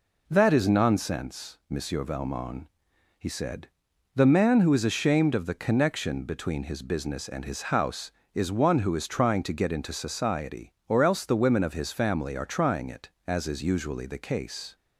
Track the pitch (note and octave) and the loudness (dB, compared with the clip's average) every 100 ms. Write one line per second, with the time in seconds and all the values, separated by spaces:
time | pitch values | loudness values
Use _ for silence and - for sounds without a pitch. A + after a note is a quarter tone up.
0 | _ _ _ E3+ G#3+ C#3+ G2 G2+ A#2 G2+ | _ _ _ 4 6 6 6 6 6 4
1 | - D2+ C2 - - - _ C#2+ - D#2 | 0 -6 -6 -12 -16 -20 _ -6 -4 -4
2 | C#2 C#2 C2+ C2 B1 B1+ E2 _ _ _ | -4 -4 -4 -4 -6 -10 -14 _ _ _
3 | _ _ F#2 - C2 - - _ _ _ | _ _ -8 -6 -8 -8 -16 _ _ _
4 | _ C3 C3+ E3 A3 B3 E3+ C3+ A2 - | _ 4 6 8 6 6 6 4 2 2
5 | D3+ D3+ D#3 A#2+ E2+ E2+ - A#2 D#3 - | 2 4 2 0 -4 -4 0 2 2 -2
6 | - C2+ C2 D#2 - D2+ C#2 C#2 C2 D#2+ | -4 -4 -6 -6 -4 -4 -4 -8 -4 -4
7 | D2 C2+ - C2+ C2+ C2+ - F#2+ C#2 - | -4 -8 -8 -10 -8 -10 -4 -2 -2 -6
8 | - _ _ - F2+ G#2 D#3 D#3+ G2 E2 | -14 _ _ -4 -2 2 2 2 0 -2
9 | - - B2 G2+ E2+ D#2 F2+ E2 - D#2 | -4 0 2 2 -2 -2 -2 -2 -6 -10
10 | D#2 - A#2+ E2 D2 A#1+ A1+ _ _ A2+ | -10 -4 -4 -4 -6 -12 -16 _ _ 2
11 | D#3 F#3+ - A#2 B2+ A2+ E2+ E2+ D2 - | 2 0 -2 2 4 2 0 -2 -6 -2
12 | A2 E2+ C#2 C2+ C2+ - D#3 E2 B1+ A1 | -2 -2 -4 -6 -6 0 0 0 -6 -12
13 | - _ - F2 D#2 C#2+ D#2 F2+ D2+ B1+ | -18 _ -4 -4 -4 -4 0 -2 -2 -8
14 | C2 C#2 - A#2+ B1+ - - _ _ | -8 -12 -6 -6 -6 -12 -14 _ _